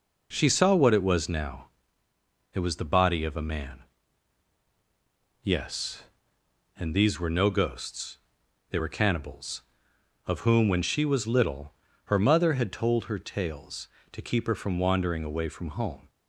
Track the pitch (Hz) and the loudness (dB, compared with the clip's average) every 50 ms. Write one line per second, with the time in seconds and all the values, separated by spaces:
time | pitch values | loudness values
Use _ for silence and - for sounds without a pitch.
0 | _ _ _ _ _ _ - - 156 135 - - 185 190 196 175 143 120 107 101 | _ _ _ _ _ _ -2 0 2 2 4 4 4 4 6 6 6 6 6 4
1 | 92 95 90 85 80 - 85 78 76 69 67 67 - _ _ _ _ _ _ _ | 4 2 2 2 0 -2 -4 -4 -4 -6 -8 -12 -16 _ _ _ _ _ _ _
2 | _ _ _ _ _ _ _ _ _ _ _ 98 87 87 85 - 87 76 92 92 | _ _ _ _ _ _ _ _ _ _ _ -2 -2 -2 -2 -4 -4 2 4 4
3 | 92 90 87 82 78 78 76 82 78 78 78 76 71 67 67 64 - _ _ _ | 4 4 2 0 -2 -4 -4 -4 -4 -4 -4 -6 -6 -8 -12 -16 -20 _ _ _
4 | _ _ _ _ _ _ _ _ _ _ _ _ _ _ _ _ _ _ _ _ | _ _ _ _ _ _ _ _ _ _ _ _ _ _ _ _ _ _ _ _
5 | _ _ _ _ _ _ _ _ _ 101 90 71 - - - - - - - - | _ _ _ _ _ _ _ _ _ 0 0 0 -2 -8 -10 -10 -10 -10 -12 -14
6 | - _ _ _ _ _ _ _ _ _ _ _ _ _ _ - 85 82 78 98 | -20 _ _ _ _ _ _ _ _ _ _ _ _ _ _ -8 -6 -2 2 2
7 | 104 107 - - 87 82 82 87 98 104 98 101 90 73 65 - - - - - | 2 2 2 -2 -4 -2 2 2 2 2 4 2 0 0 -2 -10 -14 -12 -12 -12
8 | - - - _ _ _ _ _ _ _ _ _ _ _ - 85 80 80 - - | -12 -12 -14 _ _ _ _ _ _ _ _ _ _ _ -4 -4 -4 -4 -2 0
9 | 107 104 87 78 69 73 76 - - - - - _ _ _ _ _ _ _ _ | 2 2 2 0 -4 -8 -14 -12 -12 -12 -12 -12 _ _ _ _ _ _ _ _
10 | _ _ _ _ _ - 90 82 - 117 117 117 113 104 92 90 87 - - 151 | _ _ _ _ _ -4 -4 0 2 2 4 4 4 4 2 0 0 -2 -2 -2
11 | 151 147 143 123 - 110 120 127 110 80 69 69 76 - _ _ _ _ _ _ | 0 0 -2 -2 -2 0 2 2 2 2 -2 -6 -12 -16 _ _ _ _ _ _
12 | _ - 104 98 98 127 156 165 175 165 143 127 123 98 - - 117 120 120 117 | _ 0 2 2 4 4 4 4 2 0 0 0 -2 -4 -4 -2 0 0 0 0
13 | - - 110 92 - - - 107 92 82 76 71 71 76 - - - _ _ _ | -2 -4 -8 -8 -8 -6 -4 -4 -4 -4 -4 -8 -12 -14 -14 -14 -14 _ _ _
14 | _ _ - - - - - 117 - - 107 - - 101 90 87 90 92 95 92 | _ _ -14 -12 -6 -2 -2 -2 0 -2 -4 -4 -2 -4 0 2 2 2 2 2
15 | 90 87 85 82 78 76 76 80 82 80 - - 90 80 76 107 117 90 69 67 | 2 0 -2 -2 -4 -4 -4 -4 -4 -4 -6 -6 -8 -6 -4 -4 -4 -4 -6 -10
16 | - _ _ _ _ | -18 _ _ _ _